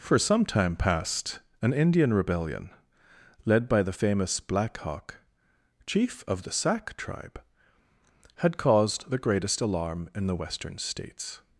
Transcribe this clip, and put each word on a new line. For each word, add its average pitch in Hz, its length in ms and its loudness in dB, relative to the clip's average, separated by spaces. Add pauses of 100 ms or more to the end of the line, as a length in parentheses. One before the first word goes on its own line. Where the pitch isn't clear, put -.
For - 160 2
some 214 280 2
time 90 300 2
past, - 640 -2 (220)
an 117 120 2
Indian 156 380 4
rebellion, 87 600 0 (760)
led 117 240 4
by 110 120 6
the 95 120 -2
famous 101 500 0
Black 104 380 -2
Hawk, - 380 -10 (680)
Chief - 420 -2
of 95 160 -4
the - 80 -10
Sac - 440 -2
tribe, - 460 -12 (920)
had 170 200 0
caused 107 540 2
the 127 80 -2
greatest 98 440 0
alarm 85 520 -2
in 98 140 -2
the 92 80 0
Western - 420 -8
States. - 640 -10 (200)